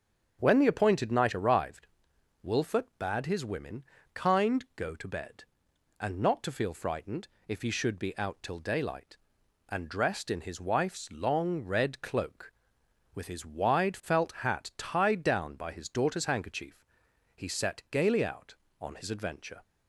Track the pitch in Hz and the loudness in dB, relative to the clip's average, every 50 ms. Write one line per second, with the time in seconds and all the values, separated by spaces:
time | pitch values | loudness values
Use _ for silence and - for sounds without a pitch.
0 | _ _ _ _ _ _ _ _ - 135 208 269 285 247 160 - 208 214 196 - | _ _ _ _ _ _ _ _ 4 6 8 8 6 6 6 6 4 4 6 4
1 | 127 110 117 123 123 117 - 95 92 117 127 101 71 67 - - - _ _ _ | 2 2 4 4 4 4 2 2 4 4 4 4 4 -2 -10 -18 -20 _ _ _
2 | _ _ _ _ _ _ _ _ - 85 107 135 160 - - 233 262 _ _ _ | _ _ _ _ _ _ _ _ -4 2 2 2 2 2 0 0 0 _ _ _
3 | 95 92 101 120 127 151 196 190 135 104 101 76 69 71 92 135 - _ - - | -4 -2 -2 -2 0 -2 -2 -2 -2 -4 -6 -6 -6 -8 -10 -12 -12 _ -20 -20
4 | _ _ _ - - 185 185 190 202 220 247 262 - _ _ - 87 80 80 - | _ _ _ 0 4 4 6 6 6 4 2 0 -2 _ _ -6 -6 -6 -4 -8
5 | - 95 - 82 73 - - - - _ _ _ _ _ _ _ _ _ _ _ | -8 -6 -6 -6 -6 -8 -14 -20 -20 _ _ _ _ _ _ _ _ _ _ _
6 | 107 104 92 90 113 190 262 - - - - - 113 92 82 - - 92 80 80 | -4 -4 -2 2 2 2 2 2 -4 -8 -2 -2 -2 -2 -2 -4 -4 -2 -2 -2
7 | - 98 110 165 - _ _ _ _ - 107 - - 117 110 - - 120 104 90 | -6 -6 -8 -8 -8 _ _ _ _ -8 -6 -4 -2 -4 -2 0 0 0 0 0
8 | 104 95 - - 104 98 - _ - - 90 85 80 98 113 156 143 87 65 67 | -6 -6 -2 -2 -4 -4 -4 _ -10 -10 -10 -6 -4 -2 -2 0 -2 -4 -6 -8
9 | _ _ - _ _ _ _ _ _ _ _ _ _ - 101 92 87 78 - 95 | _ _ -20 _ _ _ _ _ _ _ _ _ _ -6 -6 -6 -6 -4 0 0
10 | 117 165 202 - - - 107 87 - 95 85 - 90 92 107 131 180 190 - - | 0 0 0 -4 -4 -4 -4 -4 -4 -8 -10 -6 -2 0 0 0 0 -2 -6 -10
11 | - - 80 76 90 120 143 160 170 175 175 160 113 90 95 107 127 143 131 _ | -14 -12 -8 -4 0 0 0 2 0 0 -2 -4 -2 0 2 2 2 2 -2 _
12 | - - - 123 87 - _ _ - - _ _ _ _ _ _ _ _ _ _ | -8 -2 0 -2 -2 -2 _ _ -20 -20 _ _ _ _ _ _ _ _ _ _
13 | _ _ _ 98 90 - 90 80 82 82 76 82 95 113 135 160 185 196 185 - | _ _ _ -10 -8 -8 -8 -10 -10 -10 -4 0 2 4 4 4 2 0 -2 -6
14 | - - 165 165 165 - - - - 127 104 71 - - _ - - - - 170 | -2 0 2 2 2 0 -4 -4 -2 -2 -2 -2 -6 -14 _ -12 -10 -2 0 2
15 | 190 214 220 185 147 165 123 98 80 73 71 67 82 82 - 82 76 - - 123 | 4 4 2 2 2 2 2 2 0 -4 -8 -8 -8 -8 -8 -10 -14 -4 0 2
16 | 127 151 - 170 - - 139 113 92 101 - - - 69 - _ _ _ _ _ | 2 2 0 -2 -2 0 0 -2 -2 -6 -10 -10 -12 -12 -18 _ _ _ _ _
17 | _ _ _ _ _ _ _ - 98 90 - - - 95 - - _ _ - 135 | _ _ _ _ _ _ _ -10 -8 -6 -4 -2 -2 -2 -2 -4 _ _ -2 2
18 | 165 208 240 214 127 85 64 - _ - - _ _ _ _ _ - 71 73 - | 2 2 2 2 0 0 -4 -8 _ -20 -20 _ _ _ _ _ -10 -10 -10 -10
19 | - 92 110 104 107 87 73 71 - - 82 - _ _ _ _ _ | -6 -8 -6 -4 -4 -6 -6 -8 -12 -14 -14 -16 _ _ _ _ _